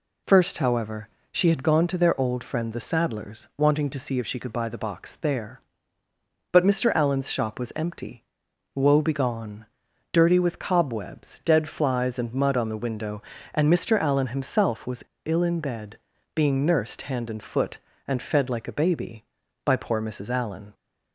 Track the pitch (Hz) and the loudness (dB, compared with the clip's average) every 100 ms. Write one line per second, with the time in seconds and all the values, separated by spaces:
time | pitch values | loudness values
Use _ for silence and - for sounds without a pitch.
0 | _ _ - 190 175 - 131 120 107 107 | _ _ 4 4 4 0 0 0 -2 -8
1 | 107 _ _ - 170 147 156 156 170 175 | -10 _ _ 0 2 2 2 4 2 2
2 | 175 - 127 123 - 123 113 113 - 160 | 2 2 0 0 -2 -4 -2 -4 -2 -2
3 | 165 107 - 107 - - 151 151 143 135 | 0 -4 -8 -14 -16 0 2 2 -2 -4
4 | - 131 113 123 123 120 117 104 107 92 | -4 -4 -2 -6 -6 -4 -4 -4 -6 -6
5 | - - 151 135 107 127 _ _ _ _ | -12 -4 -2 -2 -6 -14 _ _ _ _
6 | _ _ _ _ _ 180 185 202 240 - | _ _ _ _ _ 6 6 4 2 2
7 | 147 135 135 - 113 - 123 - 170 - | 2 0 -2 -2 -2 -2 -6 -4 -4 -6
8 | 98 117 _ _ _ _ _ - 139 151 | -12 -12 _ _ _ _ _ 2 4 4
9 | 151 143 127 113 110 104 - _ _ _ | 2 0 -2 -2 -8 -10 -16 _ _ _
10 | _ 170 165 180 175 - - 180 147 113 | _ 4 6 4 2 -4 0 2 2 -2
11 | 95 - - - - 160 151 - 143 127 | -6 -12 -16 -6 2 4 2 -2 0 2
12 | 127 123 113 127 139 135 113 107 117 110 | 0 -2 -4 0 2 2 -2 -2 -4 -4
13 | 107 104 - - - - 147 175 - 220 | -6 -8 -12 -20 -6 0 2 2 2 0
14 | 147 139 127 135 131 - 175 113 - 123 | 2 0 0 -4 -2 0 0 -2 -6 -8
15 | - _ - 165 175 170 143 113 107 - | -12 _ -2 0 0 -2 -4 -6 -10 -16
16 | _ _ _ - 147 135 147 151 107 - | _ _ _ 0 2 2 2 2 0 -8
17 | - 127 113 107 - - 110 - _ _ | -4 -4 -4 -6 -4 -2 -2 -4 _ _
18 | - 127 - 147 127 120 - 113 170 143 | -4 -4 0 0 0 -4 -4 -2 0 0
19 | 104 104 _ _ _ _ - 131 - 110 | -6 -10 _ _ _ _ 0 0 0 -2
20 | 110 - 110 127 117 92 101 _ _ _ | -2 -6 -4 -2 -2 -8 -14 _ _ _
21 | _ | _